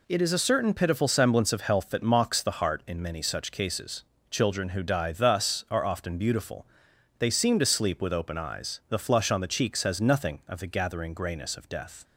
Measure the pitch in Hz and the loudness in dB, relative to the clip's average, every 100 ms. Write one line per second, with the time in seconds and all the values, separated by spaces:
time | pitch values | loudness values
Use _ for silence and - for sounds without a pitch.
0 | _ 175 175 175 - 262 226 202 175 151 | _ 0 2 2 2 2 2 2 2 2
1 | 139 - 127 117 107 110 - 101 - 107 | 2 6 6 6 2 0 2 2 2 -2
2 | 110 120 113 - - - 82 76 - 85 | 4 4 4 0 -2 0 -2 -2 -6 -6
3 | 87 80 - 85 - - 95 - - - | -6 -4 -4 -4 -6 -4 -4 -4 -8 -12
4 | _ _ _ - 107 98 92 95 92 90 | _ _ _ 2 2 2 -4 -4 -2 0
5 | 82 85 120 104 - - - 113 98 87 | -2 2 4 4 0 -4 -2 -2 -2 -4
6 | - 87 110 113 - 50 - _ _ _ | -6 -2 0 0 -2 -14 -14 _ _ _
7 | _ _ 120 - 240 226 135 - 104 85 | _ _ 0 2 2 4 2 2 0 0
8 | 92 85 82 80 78 50 - - _ 110 | -2 -2 -2 -6 -6 -8 -10 -12 _ -6
9 | - 117 - 98 92 - 120 - 101 87 | 2 2 2 -2 -2 -2 -2 0 -2 2
10 | 113 139 82 71 - 92 92 98 90 87 | 2 2 0 -8 -12 -10 -6 -4 -4 -4
11 | 82 82 87 82 64 - - 82 - - | -6 -6 -6 -6 -8 -10 -8 -10 -10 -18
12 | - | -20